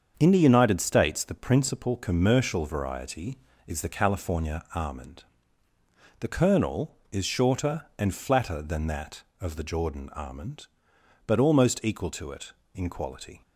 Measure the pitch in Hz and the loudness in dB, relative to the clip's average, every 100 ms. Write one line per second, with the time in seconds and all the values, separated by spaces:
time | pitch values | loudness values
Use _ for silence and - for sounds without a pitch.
0 | _ _ 156 190 151 120 120 90 - 120 | _ _ 6 8 8 8 6 2 2 2
1 | 78 - - - - 127 135 127 123 123 | 2 -2 -10 -10 0 0 2 -4 -6 -4
2 | - 87 95 127 120 92 76 76 67 65 | -2 2 4 4 2 -4 -4 -6 -6 -8
3 | 64 - 95 - _ _ - 82 - - | -10 -10 -10 -12 _ _ -10 -8 -8 0
4 | 101 98 - 85 80 78 - 87 78 65 | 0 0 -2 -2 -2 -6 -8 -6 -6 -8
5 | 69 - _ _ _ _ _ _ _ _ | -16 -20 _ _ _ _ _ _ _ _
6 | _ _ - - 185 190 76 76 151 _ | _ _ -8 0 4 4 2 -2 -8 _
7 | _ 98 92 - 127 131 147 160 - - | _ -6 -4 2 2 2 -2 -4 -10 -4
8 | 101 87 - 131 - 76 78 80 78 73 | -4 -2 0 0 0 -8 -6 -4 -4 -6
9 | 73 - _ _ 90 78 78 82 82 71 | -8 -16 _ _ -10 -8 -6 -4 -4 -6
10 | 69 - 71 65 98 147 - _ _ _ | -12 -12 -12 -10 -12 -12 -20 _ _ _
11 | _ _ - 113 147 147 127 - 110 98 | _ _ 0 2 4 6 4 2 -4 -4
12 | 85 - 73 69 - _ _ 95 87 - | -8 -8 -12 -12 -16 _ _ -8 -8 -6
13 | 71 65 - - _ | -10 -10 -18 -20 _